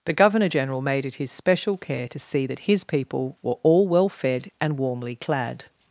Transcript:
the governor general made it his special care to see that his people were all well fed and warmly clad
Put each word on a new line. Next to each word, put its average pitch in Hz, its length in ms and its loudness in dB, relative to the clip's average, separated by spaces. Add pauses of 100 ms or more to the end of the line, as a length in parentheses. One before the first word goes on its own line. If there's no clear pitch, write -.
the 165 80 -2
governor 202 360 4
general 135 340 -2
made 139 240 -2
it 131 100 -8
his 139 140 -6
special 185 480 0
care 127 300 -6
to 147 140 -10
see 135 260 -2
that 127 240 -6
his 202 140 2
people 131 580 -4
were 120 220 -2
all 175 240 6
well 180 220 4
fed 127 420 -4 (100)
and 151 160 -2
warmly 123 380 -4
clad 123 500 -4 (260)